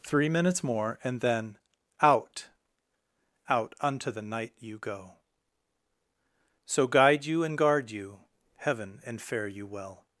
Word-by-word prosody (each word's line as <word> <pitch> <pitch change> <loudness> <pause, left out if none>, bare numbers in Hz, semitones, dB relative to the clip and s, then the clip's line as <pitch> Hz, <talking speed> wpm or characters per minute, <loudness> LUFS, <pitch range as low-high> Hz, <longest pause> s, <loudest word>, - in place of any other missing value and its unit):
Three 145 0 +2
minutes 175 +3 +1
more 115 -4 -3
and 125 -2 -5
then 110 -3 -1 0.4
Out, - - +4 1.0
out - - 0
unto 140 -2 -2
the 110 -2 -11
night 115 +2 -7
you 110 -2 -15
go, 95 -3 -10 1.5
So - - +2
guide 140 +3 +6
you 160 +2 0
and 155 -2 -4
guard 150 -6 +3
you 100 -1 -12 0.4
Heaven 105 -2 -5
and 115 -2 -10
fare 115 -4 -5
you 100 0 -12
well! 95 -2 -14
115 Hz, 135 wpm, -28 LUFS, 105-145 Hz, 1.5 s, guide